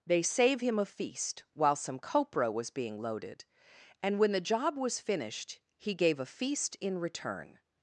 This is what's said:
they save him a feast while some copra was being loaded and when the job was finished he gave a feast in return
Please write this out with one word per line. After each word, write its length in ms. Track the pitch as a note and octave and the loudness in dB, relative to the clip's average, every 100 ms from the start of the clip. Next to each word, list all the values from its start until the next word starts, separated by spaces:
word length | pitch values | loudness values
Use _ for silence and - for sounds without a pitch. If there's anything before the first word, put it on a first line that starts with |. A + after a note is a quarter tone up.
they 160 | - F3 | 4 2
save 400 | E3+ - B3 C4+ | 2 4 4 4
him 180 | B3 G#3+ | 2 2
a 60 | |
feast 580 | G3+ - C#3+ - - - - | 0 -4 -8 -6 -8 -8 -16
while 220 | C#3+ D3+ | 2 2
some 240 | C#3+ - C3 | 2 -4 -8
copra 540 | - D4 C#4+ - A#2 | 0 0 2 0 0
was 200 | A2 A#2 | 0 -4
being 300 | - A#2 G#2+ | -6 -6 -4
loaded 440 | A2+ G#2+ F#2+ G#2+ - _ _ - - _ | -6 -6 -8 -14 -20 _ _ -20 -20 _
and 180 | G3 G3+ | -2 2
when 120 | G#3+ | 4
the 100 | G3 | 2
job 360 | F3 A3+ D4+ C#4 | 0 0 0 0
was 240 | B3+ - | -4 -2
finished 600 | - F#3 A2 - - - _ _ | -2 -2 -2 -8 -12 -16 _ _
he 180 | G#3+ | -6
gave 240 | F#3 F3 C#3+ | 4 4 4
a 60 | |
feast 520 | B2+ - B3+ C#4+ - - | -4 -4 -4 -2 -4 -4
in 180 | G3 F#3 | -4 -2
return 600 | E3+ - B2 F#2+ D2 D2 _ _ | -4 -4 -6 -6 -10 -20 _ _